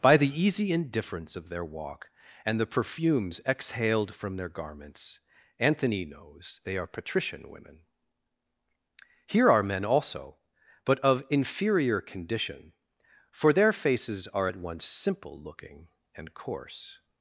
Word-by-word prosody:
By 150 - +10
the 145 +2 +2
easy 205 0 +2
indifference 110 - -3
of 90 -3 -11
their 85 0 -6
walk, 80 -3 -11 0.4
and 110 +1 +1
the 115 - +1
perfumes 125 - 0
exhaled 110 -5 0
from 100 -2 -7
their 90 -1 -5
garments, 75 -3 -10 0.4
Anthony 125 - +2
knows 70 -2 -13
they 95 0 -4
are 90 -3 -4
patrician - - -4
women. 75 +2 -20 1.5
Here 240 +4 +7
are 110 - +7
men 100 -1 -2
also, - - 0 0.5
but 135 0 +4
of 135 0 +4
inferior 145 - +2
condition; 95 +4 -6 0.6
for 155 - +5
their 210 +7 +6
faces 110 - -1
are 95 -1 0
at 95 - -2
once 85 -2 -7
simple 195 -2 -2
looking - - -17 0.3
and - - -15
coarse. 395 0 -9
110 Hz, 135 wpm, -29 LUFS, 90-150 Hz, 1.5 s, By